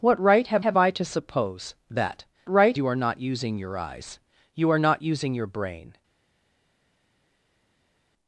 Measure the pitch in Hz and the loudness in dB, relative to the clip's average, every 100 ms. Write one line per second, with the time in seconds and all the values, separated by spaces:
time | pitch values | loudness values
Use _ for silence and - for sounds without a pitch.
0 | 233 226 190 208 247 214 220 190 185 185 | 2 4 6 4 4 0 2 2 2 0
1 | 180 - - 135 101 92 - - _ 117 | -4 -6 -4 -4 -4 -6 -16 -18 _ -4
2 | 95 - - _ - 196 202 143 131 127 | -4 -6 -20 _ 0 4 4 2 -2 0
3 | 120 - 131 127 123 107 95 95 82 62 | -2 -2 -6 -4 -4 -6 -6 -8 -8 -12
4 | - - _ _ _ - 160 156 156 156 | -16 -20 _ _ _ -2 2 2 2 0
5 | 156 151 139 123 104 104 95 85 - _ | -2 -4 -4 -4 -6 -6 -8 -8 -18 _
6 | _ _ _ _ _ _ _ _ _ _ | _ _ _ _ _ _ _ _ _ _
7 | _ _ _ _ _ _ _ _ _ _ | _ _ _ _ _ _ _ _ _ _
8 | _ _ | _ _